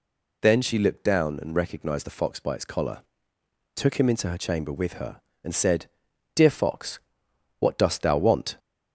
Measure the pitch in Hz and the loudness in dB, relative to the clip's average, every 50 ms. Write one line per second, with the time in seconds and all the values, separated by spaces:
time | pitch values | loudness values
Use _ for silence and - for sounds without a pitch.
0 | _ _ _ _ _ _ _ _ - 107 110 123 127 - 117 107 101 95 - _ | _ _ _ _ _ _ _ _ 4 4 4 4 2 0 0 2 2 2 0 _
1 | _ 104 98 90 80 76 73 73 78 80 82 87 87 - - 78 - 82 73 73 | _ 0 2 2 0 -2 -4 -6 -8 -2 -2 -2 -2 -2 -6 -8 -6 -6 -6 -4
2 | - - - - 85 - - - _ - 67 - - - - 87 76 60 53 - | -6 -10 -6 -4 -4 -4 -4 -6 _ -6 -6 -6 -10 -6 -4 -4 -4 -4 -6 -10
3 | _ _ _ _ _ _ _ _ _ _ _ _ _ _ _ - - 143 - - | _ _ _ _ _ _ _ _ _ _ _ _ _ _ _ -2 -2 0 2 2
4 | 135 123 117 - - 90 87 90 - - 87 80 76 73 71 80 92 87 - - | 2 2 2 0 -2 -6 -6 -6 -4 -4 -4 -2 -4 -6 -4 -4 -4 -6 -4 -8
5 | - - - - _ _ _ _ - 85 85 - - 95 87 82 - _ _ _ | -10 -12 -12 -16 _ _ _ _ -12 -8 -6 0 2 2 2 0 -2 _ _ _
6 | _ _ _ _ _ _ _ - 156 151 - - - - - - - - - - | _ _ _ _ _ _ _ 6 6 6 6 2 -2 -2 -2 -6 -12 -14 -14 -14
7 | _ _ _ _ _ _ _ _ _ _ _ _ 113 117 - - 101 85 - - | _ _ _ _ _ _ _ _ _ _ _ _ 0 0 2 2 0 0 0 0
8 | - 85 73 73 87 113 98 65 - - - _ _ _ _ _ _ _ | 0 0 2 2 2 2 2 2 -2 -10 -14 _ _ _ _ _ _ _